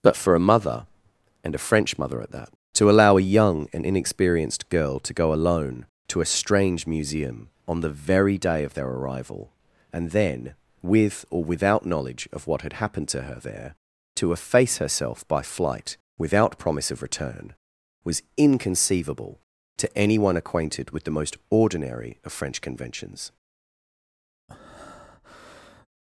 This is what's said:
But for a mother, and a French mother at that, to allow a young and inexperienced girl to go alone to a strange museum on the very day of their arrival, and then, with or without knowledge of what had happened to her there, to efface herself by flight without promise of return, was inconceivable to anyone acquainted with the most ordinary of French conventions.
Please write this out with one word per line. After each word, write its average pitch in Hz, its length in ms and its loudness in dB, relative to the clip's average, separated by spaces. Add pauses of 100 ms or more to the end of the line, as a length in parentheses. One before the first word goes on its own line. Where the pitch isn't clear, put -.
But - 160 6
for 92 160 2
a 85 120 4
mother, 98 420 2 (560)
and 78 100 -6
a 69 120 -8
French - 320 2
mother 64 240 -6
at - 100 -14
that, - 180 -14 (240)
to 104 160 6
allow 104 280 8
a 95 100 4
young 95 460 4
and 80 120 -6
inexperienced 87 840 0
girl 73 300 0
to - 140 -10
go 80 200 0
alone 78 520 -2 (220)
to - 140 -2
a - 140 -2
strange 95 520 0
museum 73 640 -6 (180)
on 82 140 -2
the 80 80 -2
very 95 480 2
day 82 260 0
of 69 100 -8
their 69 140 -6
arrival, 64 640 -8 (420)
and 85 180 -6
then, 73 440 -2 (260)
with 104 480 2
or 85 140 -2
without 92 420 0
knowledge 67 480 -6
of - 140 -10
what 76 140 -2
had - 120 -10
happened 92 360 -6
to 65 140 -6
her 64 160 -14
there, 55 360 -14 (400)
to 87 160 0
efface 123 460 2
herself - 500 -4
by 73 160 0
flight - 540 -4 (200)
without 98 400 2
promise 76 320 -2
of 64 120 -8
return, 62 520 -8 (500)
was 85 200 -4 (140)
inconceivable 92 1000 2 (380)
to - 180 -4
anyone 104 420 4
acquainted 80 540 -4
with 73 120 -6
the 76 140 -4
most 76 200 -6 (120)
ordinary 71 760 0
of 78 100 -14
French 67 280 -8
conventions. 62 680 -12 (2750)